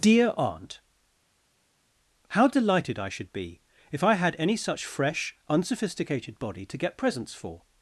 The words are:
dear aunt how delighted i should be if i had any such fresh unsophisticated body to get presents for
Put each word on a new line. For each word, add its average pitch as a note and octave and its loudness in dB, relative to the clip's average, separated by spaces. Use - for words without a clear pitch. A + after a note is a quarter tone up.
dear A3+ 6
aunt F#2+ -4
how B3 6
delighted G#3 2
i G2 -6
should - -10
be F2 -8
if D3 -2
i G#3+ 6
had F3 0
any F#3 0
such - -6
fresh - -4
unsophisticated D3+ -2
body G2 -8
to C3+ -12
get - -4
presents C3 -4
for E2+ -12